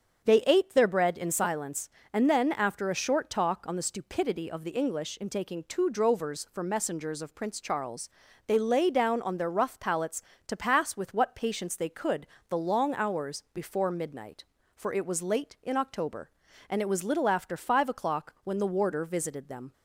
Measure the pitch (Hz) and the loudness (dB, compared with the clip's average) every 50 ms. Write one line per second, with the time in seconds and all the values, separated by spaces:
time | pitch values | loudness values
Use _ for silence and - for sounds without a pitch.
0 | _ _ _ _ _ 220 220 220 - - 311 381 381 _ - 262 240 196 180 190 | _ _ _ _ _ 6 6 8 8 8 6 6 6 _ 4 6 6 6 4 4
1 | 180 175 175 - 175 170 160 - 185 175 160 151 143 139 147 - - - _ - | 2 2 2 0 -4 -2 0 2 0 0 0 -2 -4 -6 -6 -8 -10 -10 _ -20
2 | - _ - 214 247 294 311 254 247 302 330 - 208 202 - - 202 190 180 - | -18 _ 2 4 4 4 4 4 4 2 2 2 0 0 0 -2 -2 -2 -2 -2
3 | - - 262 311 - _ - 214 180 165 190 - - - 175 180 165 - - 202 | 0 2 0 0 0 _ 0 0 2 2 0 -2 -4 -6 -4 -4 -4 -6 -6 -8
4 | - _ - - 349 277 180 170 165 - - 165 160 170 - 233 285 269 175 151 | -12 _ -2 -2 0 0 -2 -4 -6 -8 -8 -8 -8 -4 -2 0 0 0 -2 -2
5 | 156 - - - 202 196 - 208 180 - 180 170 165 - - - 359 359 220 208 | -4 -6 -8 -8 -8 -6 -4 -6 -6 -4 -8 -10 -10 -6 -2 0 0 0 2 4
6 | 220 226 240 185 160 147 147 143 - _ _ 196 175 180 208 220 - - 175 160 | 4 4 4 2 0 -6 -6 -8 -10 _ _ -6 -4 -2 -2 -2 -2 -2 -4 -4
7 | 156 156 156 147 160 147 _ - 214 220 - - - - 170 147 135 123 117 - | -4 -6 -6 -6 -10 -12 _ -8 -8 -8 -8 -10 -4 -4 -2 -2 -2 -6 -8 -10
8 | - - _ _ - - - _ _ - 214 220 220 226 240 262 339 370 254 262 | -12 -14 _ _ -20 -20 -20 _ _ 0 2 2 4 4 2 4 4 4 4 2
9 | 233 226 233 233 - 190 185 175 170 170 170 196 247 262 - _ - 190 170 160 | 2 2 0 0 -2 -4 -2 -2 -2 0 2 0 0 0 -2 _ -2 -2 0 0
10 | 160 160 - - _ - - _ _ - 214 - - 226 254 294 220 - - - | -2 -4 -6 -12 _ -14 -20 _ _ -8 -8 -4 0 2 2 2 2 0 -6 -6
11 | 190 - - 202 247 - _ - - 226 214 - 185 175 - - 170 165 _ - | -8 -4 2 0 0 0 _ -4 -4 -4 -4 -4 -6 -8 -4 -4 -6 -6 _ -4
12 | - 320 196 143 147 _ - - _ _ 180 170 165 175 202 233 269 294 277 - | -2 -2 -2 -2 -4 _ -20 -20 _ _ -2 -2 0 2 2 2 2 0 0 -2
13 | 214 214 190 160 143 139 151 - _ _ _ 175 165 - - 196 190 185 180 175 | -2 -2 -2 -2 -4 -6 -8 -12 _ _ _ -10 -10 -4 -2 0 0 0 0 -2
14 | 165 156 143 123 107 107 - - - _ _ _ _ _ _ _ - 202 - 196 | -6 -6 -8 -12 -12 -12 -14 -18 -20 _ _ _ _ _ _ _ -6 -2 -2 -2
15 | - 170 180 165 175 180 208 262 285 _ - _ _ 190 262 269 269 - - - | -2 -2 -4 -2 0 0 0 0 -2 _ -18 _ _ -2 -2 -2 -2 -2 -4 -4
16 | 165 147 - 107 80 _ _ _ _ _ - - - _ 190 214 208 196 196 180 | -4 -4 -4 -8 -12 _ _ _ _ _ -20 -20 -8 _ -2 -2 0 0 0 -2
17 | 175 214 294 339 285 214 190 180 - - 175 - - - 240 262 285 254 240 - | 0 0 0 2 2 2 2 0 -2 -6 -10 -8 0 2 2 2 2 2 -2 -4
18 | - 170 151 151 - - _ _ _ 196 190 202 202 196 180 190 202 190 151 151 | -2 -2 -2 -2 -4 -10 _ _ _ -4 -2 -2 -2 0 0 0 0 0 0 -2
19 | 165 165 180 175 - 160 143 139 139 143 131 123 123 131 _ _ | -4 -2 -2 -4 -4 -4 -8 -10 -12 -10 -12 -12 -12 -14 _ _